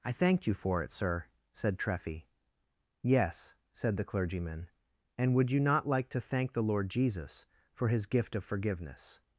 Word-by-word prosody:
"I 125 - -2
thanked 180 +6 +3
you 110 - +4
for 95 -3 0
it, - - -10
sir," 85 -3 -1 0.3
said - - -1
Treffy. 80 0 -4 0.7
"Yes," 120 -10 +2 0.2
said - - 0
the - - -1
clergyman, 85 -3 -4 0.5
"and 125 0 +3
would 130 0 +4
you 140 - +4
not 140 0 +4
like 130 -2 +1
to 125 - -1
thank 130 +1 -2
the 115 - +1
Lord 100 -3 +1
Jesus 100 - -1 0.3
for 120 - 0
His 110 -2 +2
gift 120 -1 0
of 100 - -2
forgiveness?" 95 - -5
110 Hz, 175 wpm, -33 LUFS, 90-125 Hz, 0.7 s, you